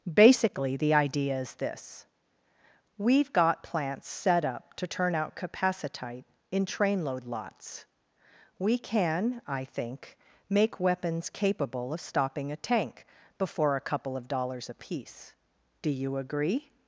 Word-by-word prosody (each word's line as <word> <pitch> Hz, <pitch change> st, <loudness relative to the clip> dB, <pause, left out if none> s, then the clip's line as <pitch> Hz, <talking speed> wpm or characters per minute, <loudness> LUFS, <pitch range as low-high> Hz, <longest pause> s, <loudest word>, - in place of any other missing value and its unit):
Basically, 210 Hz, -, +8 dB
the 150 Hz, +2 st, +3 dB
idea 140 Hz, -2 st, +3 dB
is 130 Hz, -, -7 dB
this. -, -, -7 dB, 0.9 s
We've 260 Hz, +7 st, +4 dB
got 165 Hz, -5 st, +4 dB
plants 140 Hz, -5 st, -4 dB
set 175 Hz, -4 st, +2 dB
up 130 Hz, -5 st, -5 dB
to 180 Hz, -, -4 dB
turn 180 Hz, 0 st, 0 dB
out 155 Hz, -1 st, -2 dB
capacitite 150 Hz, -9 st, -4 dB, 0.3 s
in 195 Hz, +1 st, +1 dB
trainload 185 Hz, -, 0 dB
lots. 120 Hz, -1 st, -9 dB, 0.7 s
We 215 Hz, +6 st, +2 dB
can, 220 Hz, +1 st, 0 dB
I 135 Hz, -2 st, -3 dB
think, 130 Hz, 0 st, -8 dB, 0.3 s
make 205 Hz, +1 st, +3 dB
weapons 180 Hz, -2 st, 0 dB
capable 140 Hz, -, -1 dB
of 165 Hz, -, -5 dB
stopping 140 Hz, -1 st, -2 dB
a 150 Hz, -, -5 dB
tank 240 Hz, +7 st, -1 dB, 0.3 s
before 155 Hz, -6 st, +1 dB
a 135 Hz, -, -2 dB
couple 140 Hz, -2 st, -3 dB
of 125 Hz, -2 st, -7 dB
dollars 130 Hz, -2 st, -3 dB
apiece. -, -, -10 dB, 0.5 s
Do -, -, -1 dB
you 135 Hz, -1 st, -2 dB
agree?" 150 Hz, -, -2 dB
155 Hz, 130 wpm, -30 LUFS, 135-190 Hz, 0.9 s, Basically